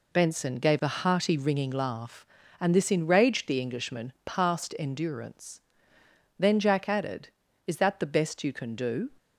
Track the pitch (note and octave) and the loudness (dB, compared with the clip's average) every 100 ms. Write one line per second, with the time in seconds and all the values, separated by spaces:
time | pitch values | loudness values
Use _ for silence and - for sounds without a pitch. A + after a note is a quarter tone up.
0 | _ F3 E3+ D#3+ C#3 B2 D#3 D3+ C#3+ - | _ 2 2 0 -6 0 2 2 0 -2
1 | F#3 F3+ - D#3 C#3 C#3+ C3+ C3+ C3 A2+ | 0 0 0 0 0 0 -2 -2 -4 -6
2 | A#2 - _ _ - - F3 F3+ F#3 F#3 | -10 -16 _ _ -20 -2 4 4 4 0
3 | D#3+ F3+ B3+ A3 - C3 B2+ A#2+ - A#2+ | 4 6 6 2 -2 -2 -2 -6 -8 -8
4 | A#2+ _ - - F3 E3+ - - C#3 C3+ | -10 _ -8 0 0 0 -6 -6 -6 -4
5 | E3 B2 A2+ - - - _ _ _ _ | -4 -6 -10 -14 -20 -20 _ _ _ _
6 | _ _ _ - F#3+ G#3+ G3+ G3 - G#3 | _ _ _ 0 2 4 4 2 0 -4
7 | - F#2+ - _ _ _ - D#3 G3 G3 | -4 -10 -16 _ _ _ -8 0 0 0
8 | D3+ D#3 D#3 - D3 - A#2+ A2+ B2 A#2+ | 0 0 0 -4 -6 -6 -8 -4 -4 -4
9 | B3+ - _ | -6 -10 _